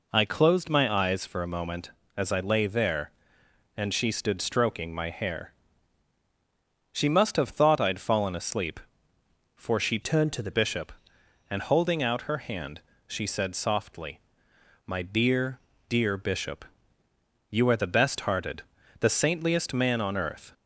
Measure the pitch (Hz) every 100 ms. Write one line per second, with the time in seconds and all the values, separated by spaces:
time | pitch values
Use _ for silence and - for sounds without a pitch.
0 | _ 110 107 - 160 185 - 147 127 101
1 | 92 95 - 92 87 87 85 87 - _
2 | _ - 95 95 95 110 104 110 104 78
3 | 73 _ _ _ _ _ _ - 104 -
4 | 117 - 110 95 - 123 117 - 82 82
5 | 82 - 98 82 - _ _ _ _ _
6 | _ _ _ _ _ _ _ _ _ -
7 | 147 165 214 - 131 - 151 156 98 92
8 | - 110 101 87 - 113 85 - - _
9 | _ _ _ _ _ _ - 110 - 113
10 | - 156 156 - 98 113 110 87 80 -
11 | _ _ _ _ _ 98 - 151 175 165
12 | 123 120 - 147 - 95 73 76 _ _
13 | _ - 104 - 95 92 - 104 - -
14 | 78 - _ _ _ _ _ _ - 92
15 | 90 110 120 127 131 131 _ _ _ 120
16 | 110 98 98 92 - 73 - _ _ _
17 | _ _ _ _ _ 104 123 113 92 110
18 | 135 - - 92 80 - - _ _ -
19 | 113 - 151 170 165 170 - 127 127 120
20 | 101 98 80 - - -